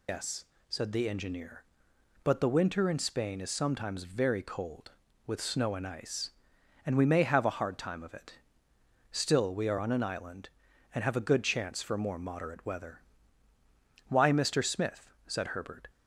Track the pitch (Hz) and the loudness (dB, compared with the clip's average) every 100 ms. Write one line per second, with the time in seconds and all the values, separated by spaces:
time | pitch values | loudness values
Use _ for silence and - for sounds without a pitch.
0 | - 87 - - - _ _ - 113 113 | -6 -6 -6 -10 -12 _ _ -4 -2 0
1 | 117 104 95 87 82 - _ _ _ _ | 0 -2 -4 -6 -8 -16 _ _ _ _
2 | _ _ - 135 131 143 185 202 185 156 | _ _ 0 4 4 6 4 4 2 2
3 | - - 104 98 92 - 143 139 107 95 | 0 -2 -2 -4 -6 -2 0 0 -2 -4
4 | 90 101 131 104 - - 85 76 - _ | -6 0 2 2 -2 -6 -6 -10 -18 _
5 | _ _ - 110 - 135 113 98 92 82 | _ _ -6 -6 -2 0 0 0 -6 -8
6 | - - - _ _ _ _ _ - 131 | -10 -8 -8 _ _ _ _ _ 2 4
7 | 139 160 143 139 113 - 101 95 98 85 | 6 6 6 4 2 0 -4 -4 -10 -10
8 | 82 - - - _ _ _ _ _ _ | -10 -14 -18 -20 _ _ _ _ _ _
9 | _ - - 147 98 92 107 101 107 123 | _ -6 2 2 2 0 0 0 0 0
10 | 104 87 87 92 - _ _ _ _ - | -2 -4 -10 -16 -18 _ _ _ _ -4
11 | 113 123 110 135 - 123 92 - - 104 | -2 -2 4 4 4 -2 -4 -8 -4 -2
12 | 104 87 90 87 82 85 - 90 87 - | -2 -4 -6 -8 -10 -8 -6 -6 -8 -18
13 | _ _ _ _ _ _ _ _ _ _ | _ _ _ _ _ _ _ _ _ _
14 | _ 127 147 147 131 139 - - 165 - | _ 6 6 6 2 0 -2 -2 -4 -4
15 | - _ - - - 95 82 80 - _ | -20 _ -8 -6 -4 -6 -10 -14 -18 _